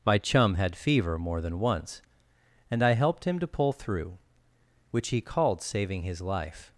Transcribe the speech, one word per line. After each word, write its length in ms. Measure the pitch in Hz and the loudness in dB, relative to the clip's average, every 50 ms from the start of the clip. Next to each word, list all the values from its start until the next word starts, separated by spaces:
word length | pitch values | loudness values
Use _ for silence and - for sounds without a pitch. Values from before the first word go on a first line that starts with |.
| _ | _
My 140 | 110 104 | 4 2
chum 380 | 101 - - - 135 120 104 92 | 2 2 2 4 4 4 4 4
had 200 | 90 98 90 85 | 2 0 0 -2
fever 440 | - - 147 151 127 92 85 82 80 | -2 0 2 2 2 2 0 -2 -2
more 220 | 85 85 85 82 | -2 -2 -2 -2
than 180 | 82 85 85 90 | -2 -4 -4 -2
once, 420 | 107 123 104 82 - - - - _ _ _ _ _ _ _ _ _ _ _ _ _ _ | 0 0 0 -2 -4 -10 -16 -18 _ _ _ _ _ _ _ _ _ _ _ _ _ _
and 120 | 117 117 120 | 0 2 4
I 100 | 120 117 | 4 4
helped 320 | 113 143 156 170 - - | 4 4 2 0 0 -4
him 120 | 180 180 | -4 -2
to 100 | 170 175 | -2 -4
pull 240 | - - - 143 139 | -6 0 0 0 0
through, 460 | 131 - - - 101 85 73 85 90 - _ _ _ _ _ _ _ _ _ _ _ _ _ _ | 0 -2 -4 -4 -4 -2 -4 -6 -10 -16 _ _ _ _ _ _ _ _ _ _ _ _ _ _
which 180 | - 117 - - | -4 -4 -2 0
he 120 | 127 117 | -4 -4
called 400 | - - - 170 165 131 95 85 | -4 -2 0 2 2 2 2 0
saving 420 | - - - 104 101 92 98 92 | -6 -6 -2 -2 -2 -2 -4 -6
his 180 | 85 95 87 82 | -4 -6 -6 -6
life. 460 | 90 92 98 92 78 78 - - - - _ | -4 -4 -4 -4 -4 -6 -12 -16 -20 -20 _